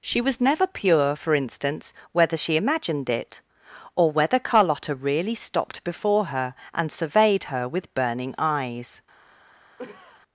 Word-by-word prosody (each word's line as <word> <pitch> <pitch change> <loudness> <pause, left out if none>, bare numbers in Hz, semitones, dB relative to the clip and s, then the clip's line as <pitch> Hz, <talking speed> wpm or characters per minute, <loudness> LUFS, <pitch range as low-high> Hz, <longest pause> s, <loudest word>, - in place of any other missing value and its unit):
She - - +1
was 255 +1 0
never 290 +9 +4
pure, 165 - +2
for 155 +1 0
instance, 140 +1 -3 0.2
whether 165 -1 +3
she 160 0 +2
imagined 160 - 0
it, 120 -1 -4 0.5
or 170 -3 +4
whether 155 +11 +3
Carlotta 180 - +2
really 145 - -1
stopped - - -2
before 205 +4 0
her 130 -4 -4 0.2
and 165 -2 -2
surveyed 195 +5 +3
her 125 -3 -4
with 180 +6 -6
burning 125 0 -2
eyes. 130 -6 -2
155 Hz, 135 wpm, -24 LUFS, 140-205 Hz, 0.5 s, never